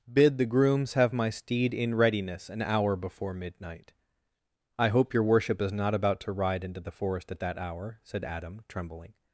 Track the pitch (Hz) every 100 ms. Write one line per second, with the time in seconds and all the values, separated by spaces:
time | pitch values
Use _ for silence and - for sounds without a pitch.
0 | - 123 147 131 120 123 139 139 135 135
1 | 123 123 113 - - 120 123 113 117 113
2 | 113 107 95 87 - 107 107 107 104 95
3 | 90 - 98 92 90 _ 87 82 - _
4 | _ _ _ _ _ _ _ - 113 117
5 | 131 120 107 113 - 101 98 104 101 104
6 | 101 95 - 98 95 92 92 90 87 -
7 | 101 90 - 90 90 87 90 85 104 113
8 | - 101 - 82 82 104 - 92 87 82
9 | 85 _ _